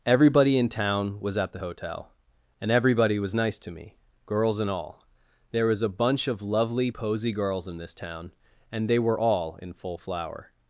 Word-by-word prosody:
Everybody 140 Hz, +1 st, +7 dB
in 120 Hz, -2 st, +4 dB
town 100 Hz, -2 st, -1 dB
was 100 Hz, +1 st, -4 dB
at 95 Hz, -2 st, -1 dB
the 95 Hz, -, -12 dB
hotel, 90 Hz, -2 st, -9 dB, 0.5 s
and 110 Hz, -, -1 dB
everybody 120 Hz, -4 st, +4 dB
was 100 Hz, 0 st, -4 dB
nice 115 Hz, -2 st, 0 dB
to -, -, -11 dB
me, -, -, -16 dB, 0.3 s
girls 110 Hz, 0 st, +1 dB
and 105 Hz, -2 st, -1 dB
all. 95 Hz, -, -7 dB, 0.5 s
There 115 Hz, 0 st, +2 dB
was 110 Hz, -1 st, +1 dB
a 110 Hz, -, +1 dB
bunch 125 Hz, +8 st, +1 dB
of 120 Hz, -6 st, -3 dB
lovely 115 Hz, +4 st, 0 dB
posy 115 Hz, -1 st, -2 dB
girls 100 Hz, -3 st, -3 dB
in 85 Hz, -2 st, -9 dB
this 85 Hz, -, -11 dB
town, 85 Hz, +1 st, -10 dB, 0.4 s
and 110 Hz, -1 st, -3 dB
they 120 Hz, +1 st, +4 dB
were 115 Hz, -1 st, +1 dB
all 110 Hz, -8 st, 0 dB
in 90 Hz, -1 st, -11 dB
full 90 Hz, 0 st, -9 dB
flower. 85 Hz, -1 st, -8 dB
110 Hz, 190 wpm, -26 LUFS, 95-115 Hz, 0.5 s, Everybody